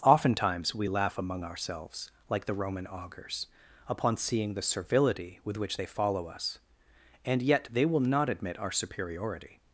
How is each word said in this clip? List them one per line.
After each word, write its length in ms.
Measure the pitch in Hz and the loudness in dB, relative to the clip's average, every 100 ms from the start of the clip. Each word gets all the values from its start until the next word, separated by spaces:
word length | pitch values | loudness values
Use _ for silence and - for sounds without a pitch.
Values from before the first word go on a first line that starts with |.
Oftentimes 680 | 135 151 139 107 101 87 - | 8 8 6 4 2 0 -4
we 140 | 110 101 | -2 0
laugh 320 | 98 98 - | 2 0 0
among 260 | 92 92 | -4 -4
ourselves, 680 | 85 87 - 82 78 - - _ _ | -6 -8 -8 -8 -10 -14 -14 _ _
like 160 | 107 - | -2 -2
the 80 | |
Roman 320 | 101 98 95 92 | -2 -2 -4 -6
augurs, 600 | 92 87 - - - - - - - - | -10 -10 -12 -10 -10 -10 -16 -20 -20 -6
upon 280 | 120 123 110 | 2 2 2
seeing 380 | - 113 107 | 0 0 0
the 80 | 98 | -2
servility 760 | - - 90 123 139 98 90 90 | -2 -2 2 4 4 2 -6 -10
with 140 | 104 104 | -8 -4
which 220 | 101 - | -4 -4
they 100 | 92 | -6
follow 400 | - 104 98 82 | 0 0 0 -4
us!... 320 | - - - _ _ _ - - - - | -6 -8 -8 _ _ _ -20 -20 -10 -2
And 140 | 127 | 0
yet 280 | 131 143 - | 4 2 2
they 140 | 117 156 | 2 4
will 180 | 160 | 4
not 240 | 127 139 143 | 4 2 0
admit 300 | 90 92 - | -2 -4 -4
our 120 | 98 | -4
superiority!" 920 | - 92 - 90 82 107 82 78 - _ | -4 -4 -6 -6 -4 -6 -6 -12 -20 _